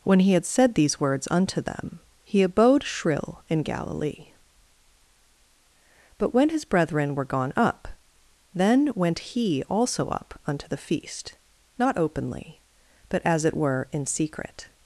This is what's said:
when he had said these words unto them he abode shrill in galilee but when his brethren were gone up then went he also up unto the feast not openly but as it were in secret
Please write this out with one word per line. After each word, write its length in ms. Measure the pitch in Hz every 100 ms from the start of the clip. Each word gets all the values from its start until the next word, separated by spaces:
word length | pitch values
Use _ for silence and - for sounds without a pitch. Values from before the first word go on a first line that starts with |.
when 180 | - 190
he 120 | 190
had 120 | 180
said 280 | - - 254
these 260 | 214 147 -
words 280 | 143 135 -
unto 320 | 175 185 -
them 380 | - - - 170 _ _
he 180 | - 196
abode 420 | 185 202 233 285
shrill 600 | - - 170 143 - - _
in 120 | 160
galilee 720 | - - - - 151 - - _ _ _ _ _ _ _ _ _ _ _ _ _ _ _ _ _ _ _
but 160 | 214
when 160 | 240 302
his 160 | 320
brethren 500 | - 185 160 151 143
were 100 | 143
gone 280 | 131 131 131
up 320 | - 226 - - - _ _ _ _ _
then 380 | 175 196 262 294
went 240 | 202 170 170
he 440 | - 240 226 135 -
also 400 | 196 247 - 139
up 300 | - - -
unto 220 | - 143 -
the 100 | 139
feast 580 | - 165 - - - _ _ _ _ -
not 200 | 254 185
openly 640 | 156 - 127 - - - _ _ _ _ _
but 120 | 185
as 220 | 175 165
it 100 | 156
were 320 | - 147 131 -
in 140 | 151
secret 600 | 139 - 156 - - - - _